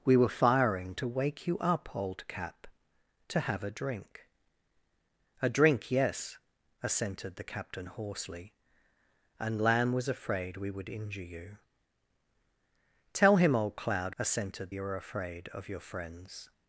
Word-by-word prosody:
We 130 -2 +8
were 125 -2 +7
firing 110 -8 +4
to 125 - -3
wake 140 +6 -2
you 175 +2 0
up, 175 -3 0
old 95 -1 -5
Cap, - - -8 0.6
to - - +1
have - - -3
a 100 - -3
drink" 110 +1 -7 1.2
"A 130 - +4
drink 140 -1 +5
yes," 130 0 0 0.4
assented - - -2
the - - -9
Captain 95 - -8
hoarsely. 100 0 -8 0.8
"And 110 -1 -2
Lamb 115 +2 +5
was 125 +1 -1
afraid 95 -7 -3
we 100 0 -5
would 95 -1 -9
injure 105 -3 -7
you. 85 +3 -13 1.5
Tell 200 0 +9
him, 175 -8 +6
old 105 -3 0
Cloud, 95 -4 -2
assented 95 -4 -2
you're 95 0 -5
afraid 90 -2 -7
of - - -10
your - - -6
friends. 85 +1 -11
105 Hz, 135 wpm, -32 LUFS, 95-125 Hz, 1.5 s, Tell